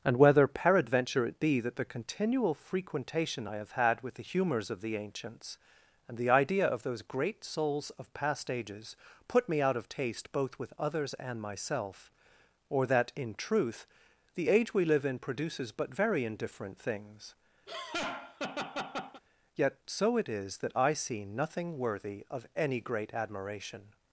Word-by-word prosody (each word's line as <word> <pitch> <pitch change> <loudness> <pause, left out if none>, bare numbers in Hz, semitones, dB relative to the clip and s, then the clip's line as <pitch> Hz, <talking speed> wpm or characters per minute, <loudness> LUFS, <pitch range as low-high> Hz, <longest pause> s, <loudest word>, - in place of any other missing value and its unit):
And 125 -3 +3
whether, 145 0 +11
peradventure, 130 -10 +4
it - - -6
be 155 -4 +4
that 120 +1 -4
the 130 -3 -2
continual 210 - 0
frequentation 160 - -3
I 105 +1 -6
have 105 -1 -9
had 120 -1 +4
with 130 -2 -8
the - - -12
humours 160 - 0
of - - -5
the 110 0 -3
ancients, 105 -1 -9 0.5
and 120 -2 -11
the 120 0 +1
idea 140 +10 +6
of - - 0
those 120 -5 -4
great 135 - -3
souls 145 -3 -2
of 130 - -14
past 145 -2 -2
ages, 110 -3 -6 0.3
put 245 -3 +4
me 150 -3 +2
out 135 -2 +4
of 115 - -5
taste 125 -7 -4
both 140 -3 -2
with - - -8
others 150 -2 -1
and 125 -3 -7
myself, 100 -4 -5 0.6
or 135 -2 +3
that, 125 -2 +4
in 120 -7 -5
truth, 120 - 0 0.5
the - - -2
age 225 +2 +6
we 195 -4 +4
live 150 -3 +4
in 135 -3 -1
produces 145 -4 -5
but - - -5
very 200 - +2
indifferent 105 -2 -7
things, 105 0 -7 2.2
yet - - +3
so 220 +4 +2
it 220 - +1
is 95 -3 -5
that - - -3
I 130 +4 +5
see 120 -8 -3
nothing 155 - -4
worthy 105 -4 -4
of 130 -5 -7
any 135 -5 +1
great 105 0 -4
admiration. 105 -3 -6
130 Hz, 160 wpm, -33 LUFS, 110-150 Hz, 2.2 s, whether